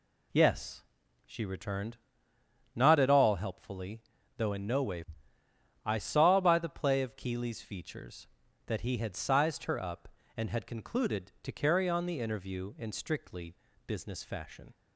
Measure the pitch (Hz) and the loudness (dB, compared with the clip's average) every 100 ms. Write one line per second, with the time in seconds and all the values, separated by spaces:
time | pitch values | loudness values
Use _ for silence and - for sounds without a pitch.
0 | _ _ _ 147 147 92 - - _ _ | _ _ _ 4 4 2 -10 -16 _ _
1 | _ _ _ - 101 95 - 98 107 117 | _ _ _ -6 -4 -4 -4 -4 -6 -10
2 | _ _ _ _ _ _ _ 117 135 156 | _ _ _ _ _ _ _ 2 6 6
3 | 131 143 120 95 98 - - 95 92 113 | 6 6 6 4 -2 -6 -10 -8 -6 -8
4 | _ _ _ - 107 101 101 131 120 87 | _ _ _ -2 -2 0 0 0 0 -4
5 | 82 - - _ _ _ _ _ 110 110 | -6 -14 -20 _ _ _ _ _ -2 -2
6 | - 151 165 190 180 170 160 - 143 135 | 0 4 6 6 4 2 0 -2 2 2
7 | 131 - 123 120 120 110 - 95 - 107 | 0 -4 -4 -2 -2 -4 -8 -8 -8 -12
8 | - - - _ _ _ - 113 120 120 | -12 -16 -20 _ _ _ -4 -2 0 0
9 | 110 - - 139 160 - - 131 90 87 | -2 -4 2 2 2 -2 -4 -4 -4 -8
10 | - _ _ - 113 113 - 117 - 254 | -12 _ _ -6 -2 -2 -4 -10 -4 -2
11 | 233 104 90 _ - - 143 175 180 175 | 0 -2 -6 _ -10 -2 2 2 2 0
12 | 175 160 113 107 95 92 95 160 110 - | -2 -2 -2 -4 -4 -4 -6 -6 -8 -8
13 | - 156 - 90 85 - _ _ - 104 | -4 -4 -4 -10 -10 -12 _ _ -6 -4
14 | - 92 - 90 80 - 60 - _ | -4 -10 -6 -8 -8 -14 -18 -20 _